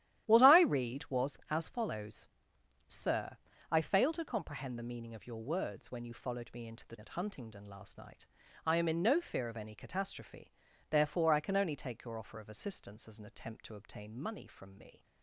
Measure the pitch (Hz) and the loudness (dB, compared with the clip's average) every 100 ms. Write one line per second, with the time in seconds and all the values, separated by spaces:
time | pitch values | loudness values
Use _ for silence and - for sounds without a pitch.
0 | _ _ - 226 262 330 247 143 120 131 | _ _ 6 10 12 10 8 4 0 -4
1 | - 127 139 - - 156 - - 208 110 | -2 0 2 -2 -2 0 0 -2 -2 -2
2 | 107 - - _ _ _ _ _ _ - | -4 -6 -6 _ _ _ _ _ _ -2
3 | 190 120 107 - _ - - 160 - 190 | 2 0 0 -12 _ -20 0 0 4 4
4 | 269 330 311 214 151 139 131 120 120 120 | 4 2 -2 -2 -4 -6 -4 -4 -4 -6
5 | 117 113 - 113 113 180 131 101 - 120 | -6 -10 -8 -8 -2 -2 -2 -6 -8 -6
6 | 120 113 131 123 120 127 117 113 - 117 | -6 -6 -4 -4 -6 -8 -8 -10 -12 -14
7 | - - 202 175 113 107 101 98 98 - | -8 -4 -4 -6 -10 -10 -12 -12 -10 -10
8 | 107 - - _ - - - 170 170 165 | -12 -18 -20 _ -20 -6 0 2 2 2
9 | 190 320 - 147 120 110 107 107 113 185 | 4 2 0 -4 -4 -6 -8 -10 -6 -4
10 | 190 - 107 - - _ _ _ _ 151 | -4 -6 -10 -14 -16 _ _ _ _ 2
11 | 151 180 160 147 - 196 190 143 139 110 | 4 4 4 4 2 0 0 -2 -6 -8
12 | 120 113 107 113 107 107 101 - - 104 | -8 -8 -8 -12 -4 -2 0 -2 -4 -8
13 | - 107 104 - - 107 - 104 - 117 | -8 -8 -10 -8 -10 -10 -10 -12 -10 -12
14 | 104 113 190 196 104 - 98 98 - - | -8 -6 -6 -6 -12 -14 -16 -14 -18 -20
15 | _ _ | _ _